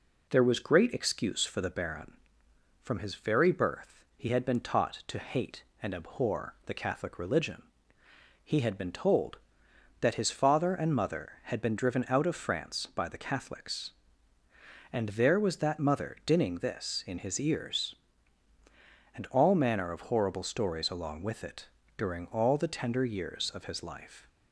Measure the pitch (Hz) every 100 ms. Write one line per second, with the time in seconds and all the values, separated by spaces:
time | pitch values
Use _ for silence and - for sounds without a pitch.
0 | _ _ _ 135 123 117 - 165 240 -
1 | - - 107 - - - 90 - 85 76
2 | - - _ _ _ _ _ _ - 113
3 | 104 - - 113 180 - 104 - - -
4 | _ _ 113 123 127 123 - 113 87 -
5 | - 110 - 135 98 - _ _ 107 90
6 | 82 - 120 82 - - - - 101 -
7 | - - 87 147 143 85 - _ _ _
8 | - - - _ - 151 120 98 90 -
9 | 190 156 62 - _ _ _ - _ _
10 | 120 117 110 - 135 151 175 185 156 135
11 | 92 78 76 - - 117 117 107 127 123
12 | 123 131 170 160 - 85 - - - -
13 | 85 - - 135 - - - - - _
14 | _ _ _ _ _ - - - - 123
15 | 107 101 127 190 202 - 151 156 143 139
16 | 71 - - 170 107 87 123 - - -
17 | - 90 98 92 143 104 - - - -
18 | _ _ _ _ _ _ - _ - -
19 | _ - 101 131 160 196 123 107 87 85
20 | - 117 98 92 87 - 101 80 80 90
21 | 80 78 98 113 85 - - _ _ -
22 | 101 87 87 113 117 147 160 - 120 123
23 | 127 101 80 - - 92 - - 82 69
24 | - - - _ _